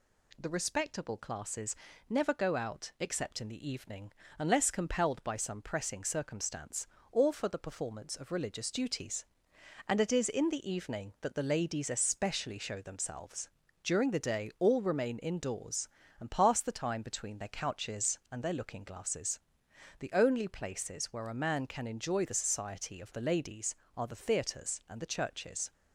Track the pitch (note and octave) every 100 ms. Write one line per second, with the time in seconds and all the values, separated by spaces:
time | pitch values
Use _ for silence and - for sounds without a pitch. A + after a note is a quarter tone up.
0 | _ _ _ - D3+ F3 - D4 D4+ -
1 | - A2 - A2 G2+ - G#2+ - - -
2 | _ A#3+ D4 D4 F#3+ C#3+ A2+ D3+ - _
3 | F3+ - - - G#2+ A2+ D3 B2+ - G2
4 | G2+ - - - D#3 C4 - - E3+ -
5 | E3+ C3 - A2 - G#2 - D#3+ - F#2+
6 | G#2 D#3+ C#3+ G#2 - E2+ D2 - - -
7 | - - D4 D4 G3+ E3+ D#3+ - C3 G#2+
8 | B2+ - C3+ F3+ B2+ - - - B3+ -
9 | - - - _ _ - - - - G3+
10 | G#3+ B3 A#3 - D#4+ D4 - F#3 - G#2+
11 | G2 - D3 - C#3 D#3 E3+ D3+ C#3 B2
12 | - - G3 - - G2+ - G2 F#2+ G2
13 | - D2+ - - - _ _ _ - F3+
14 | C4+ F3 C3 A2 G#2+ - F#3 B3+ F#3+ D3+
15 | A#2+ A#2+ D#3+ F3 C#3 G#2+ G#2 - - _
16 | - - A#2+ - G3+ A#3+ - - B2 A2+
17 | A2+ - G#2 G#2 G2+ - D3 - - G#2
18 | - - _ B2+ D#3 D#3+ A2 F#2+ F#2+ F#2
19 | F2 - - - _ _ _ - - -
20 | C3+ F3+ B3 B3 G#3 - F#2+ F#2+ - F#2
21 | - A#2 A2+ A#2 D#3+ D3 C3 - A#2 A2+
22 | D#3+ F#3+ F3 B2 - - G#2 G2 - F#2
23 | F2+ A2+ B2 E3+ C#3 G#2+ - - _ -
24 | A#2+ A#2+ - G#3+ - - - - - -
25 | E3 - C#3+ - - - - _ _